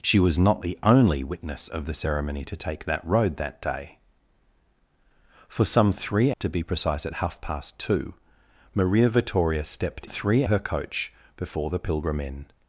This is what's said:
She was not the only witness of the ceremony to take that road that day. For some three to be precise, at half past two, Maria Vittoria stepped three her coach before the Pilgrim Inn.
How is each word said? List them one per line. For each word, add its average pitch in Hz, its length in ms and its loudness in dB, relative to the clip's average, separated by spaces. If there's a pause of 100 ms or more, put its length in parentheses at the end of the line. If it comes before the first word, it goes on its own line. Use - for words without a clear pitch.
She - 180 4
was 87 200 4
not 98 220 4
the 87 220 -6
only 104 400 6
witness 73 440 -8
of 78 180 -8
the 76 80 -6
ceremony 73 520 -4
to - 100 -10
take - 300 -10
that 80 200 -6
road 92 320 0
that 71 240 -8
day. 69 380 -8 (1500)
For - 180 0
some 104 260 4
three 107 480 0
to 92 100 -2
be 82 140 -2
precise, 78 420 -2
at 78 100 -6
half - 260 -4
past - 360 -6
two, 85 360 -2 (600)
Maria 104 360 4
Vittoria 85 540 0
stepped - 420 -6
three 113 400 0
her 101 140 2
coach - 540 -6 (240)
before 76 340 -4
the 87 80 -2
Pilgrim 78 420 -2
Inn. 69 260 -10 (220)